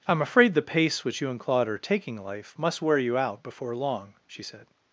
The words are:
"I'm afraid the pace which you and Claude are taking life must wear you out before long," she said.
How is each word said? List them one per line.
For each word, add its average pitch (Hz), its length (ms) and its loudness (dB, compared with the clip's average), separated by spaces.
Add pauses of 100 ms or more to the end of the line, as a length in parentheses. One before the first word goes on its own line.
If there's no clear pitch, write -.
"I'm 165 140 2
afraid 240 320 6
the 147 80 4
pace 160 440 0
which 117 160 -4
you 139 80 -2
and 123 100 -6
Claude 127 280 2
are 107 100 -4
taking 165 400 -4
life 101 400 -12
must 160 240 -2
wear 156 160 4
you 123 200 0
out 117 260 -2
before 120 320 -8
long," 117 380 -4 (140)
she - 160 -16
said. 104 260 -16 (260)